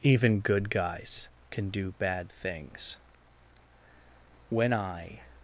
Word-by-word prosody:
"Even 125 -6 +7
good 100 +1 +2
guys 85 -3 0 0.2
can 100 -3 -3
do 95 -1 -3
bad 90 -3 -1
things. 80 -8 -5 1.5
When 115 +1 +3
I 90 - -3
100 Hz, 100 wpm, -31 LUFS, 90-110 Hz, 1.5 s, Even